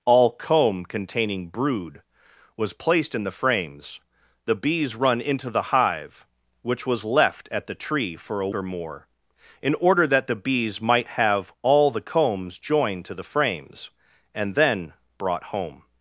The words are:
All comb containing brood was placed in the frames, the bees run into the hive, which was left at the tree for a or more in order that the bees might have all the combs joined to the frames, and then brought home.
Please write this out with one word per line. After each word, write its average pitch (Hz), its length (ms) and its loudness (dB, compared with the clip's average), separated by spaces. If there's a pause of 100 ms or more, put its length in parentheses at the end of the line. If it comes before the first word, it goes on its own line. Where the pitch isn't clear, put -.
All 123 260 6
comb 113 540 2
containing 101 640 -4
brood 98 520 -6 (560)
was 107 160 -4
placed 160 420 -2
in 107 80 -4
the 98 80 -4
frames, 90 680 -4 (460)
the 113 100 2
bees 139 400 -2
run 120 260 2
into 131 280 -4
the 107 140 0
hive, 87 640 0 (360)
which 120 240 -2
was 117 200 -2
left 117 460 2
at 107 160 -6
the 101 80 -8
tree 113 400 -4
for 101 260 -8
a 98 140 -2
or 98 80 -4
more 85 440 -8 (560)
in 143 120 0
order 175 320 4
that 131 200 2
the 123 80 0
bees 113 460 -2
might 117 280 2
have 101 440 0 (100)
all 143 280 6
the 110 100 -4
combs 101 580 -2
joined 110 460 -2
to 98 100 -10
the 87 80 -10
frames, 104 680 -4 (440)
and 101 200 -4
then 107 380 2 (260)
brought 90 260 -2
home. 80 380 -8 (180)